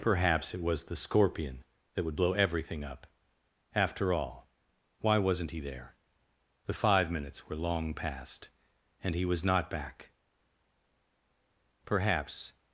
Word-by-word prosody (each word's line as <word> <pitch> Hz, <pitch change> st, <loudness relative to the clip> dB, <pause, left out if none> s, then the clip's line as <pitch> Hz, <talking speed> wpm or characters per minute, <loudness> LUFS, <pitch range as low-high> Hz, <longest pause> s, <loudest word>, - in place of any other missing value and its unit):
Perhaps 90 Hz, -7 st, +3 dB
it 90 Hz, -, -5 dB
was 85 Hz, -2 st, 0 dB
the -, -, -6 dB
scorpion 80 Hz, -11 st, +2 dB, 0.3 s
that -, -, -1 dB
would 80 Hz, -2 st, -4 dB
blow 90 Hz, +3 st, +3 dB
everything 85 Hz, -6 st, +1 dB
up. 70 Hz, -3 st, -11 dB, 0.7 s
After 95 Hz, -2 st, +2 dB
all, 85 Hz, -, -3 dB, 0.5 s
why 110 Hz, -1 st, +5 dB
wasn't 90 Hz, -5 st, +1 dB
he 85 Hz, -, -6 dB
there? 65 Hz, -4 st, -9 dB, 0.7 s
The -, -, -2 dB
five 95 Hz, -5 st, +4 dB
minutes 75 Hz, -4 st, -6 dB
were 75 Hz, -, -4 dB
long 80 Hz, -1 st, -2 dB
past... 70 Hz, -6 st, -7 dB, 0.6 s
and 90 Hz, -3 st, 0 dB
he 90 Hz, +2 st, 0 dB
was 90 Hz, -1 st, 0 dB
not 95 Hz, -3 st, +3 dB
back... -, -, -8 dB, 1.7 s
Perhaps -, -, 0 dB
85 Hz, 130 wpm, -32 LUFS, 80-95 Hz, 1.7 s, why